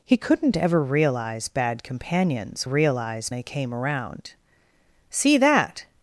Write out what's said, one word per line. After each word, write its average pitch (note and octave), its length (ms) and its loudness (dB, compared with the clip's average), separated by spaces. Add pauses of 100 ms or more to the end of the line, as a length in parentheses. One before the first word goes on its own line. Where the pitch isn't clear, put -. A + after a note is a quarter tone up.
He B3+ 120 4
couldn't D4 400 2
ever E3 240 2
realize B2+ 640 0
bad A#2+ 360 -2
companions C3+ 840 -2
realize B2 680 0
they B2 120 -8
came B2+ 320 -6
around. B2 580 -6 (800)
See C#4+ 260 4
that!" C4 480 2 (180)